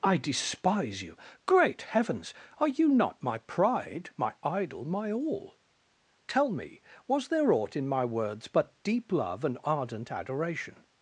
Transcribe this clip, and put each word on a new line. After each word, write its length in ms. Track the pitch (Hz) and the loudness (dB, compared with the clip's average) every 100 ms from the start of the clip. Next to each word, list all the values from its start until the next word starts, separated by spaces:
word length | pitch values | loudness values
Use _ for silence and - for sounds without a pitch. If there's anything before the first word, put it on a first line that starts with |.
I 140 | 196 175 | 4 2
despise 840 | 143 127 - - 185 208 127 95 | 2 -4 -4 0 0 0 -2 -6
you! 160 | 90 - - - | -12 -14 -20 -10
Great 380 | - 370 254 - | 4 6 6 0
heavens! 500 | - 220 233 110 - - - - | 0 0 2 -4 -6 -16 -20 -2
Are 80 | 302 | 0
you 220 | 262 320 | 4 4
not 340 | 262 156 - | 6 4 0
my 140 | 131 113 | -4 -4
pride, 720 | - - 208 240 - 143 180 - | -4 2 2 2 -4 -10 -10 -4
my 180 | 117 - | -4 -2
idol, 420 | 147 185 170 95 | -4 -2 -4 -6
my 260 | 139 190 214 | -4 -4 -2
all? 460 | 220 311 - - _ _ _ _ _ _ _ - | -4 -2 -4 -8 _ _ _ _ _ _ _ -2
Tell 240 | 262 285 | 0 0
me, 300 | 151 85 - - - - | -2 -8 -14 -20 -20 -2
was 220 | 277 254 | -2 0
there 220 | 320 285 | 2 4
aught 240 | 131 104 151 | 4 2 -4
in 120 | 135 | -2
my 180 | 135 123 | 0 0
words 420 | 113 107 107 - | 0 -2 -6 0
but 340 | 165 - _ | 0 0 _
deep 280 | - 233 - | -2 -2 0
love 320 | 170 95 90 | -2 -2 -2
and 140 | 143 123 | -4 -2
ardent 480 | - 151 123 110 117 | -2 -2 -2 -8 -6
adoration 760 | 107 85 135 170 165 - - _ _ | -8 -6 -4 -4 -6 -10 -16 _ _